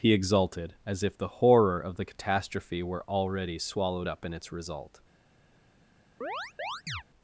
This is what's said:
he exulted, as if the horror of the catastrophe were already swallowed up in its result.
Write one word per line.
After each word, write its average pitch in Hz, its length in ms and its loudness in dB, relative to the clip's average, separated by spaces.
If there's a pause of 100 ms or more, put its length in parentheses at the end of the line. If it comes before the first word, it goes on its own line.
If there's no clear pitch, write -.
he 110 100 8
exulted, 95 600 2 (100)
as 98 200 -4
if 98 120 -2
the - 280 -4
horror 113 400 8
of 87 160 -8
the 98 80 -6
catastrophe 95 800 -4
were 87 260 -6
already 95 480 -2
swallowed 90 500 -2
up 82 200 -6
in 85 80 -6
its - 180 -12
result. 82 480 -10 (2250)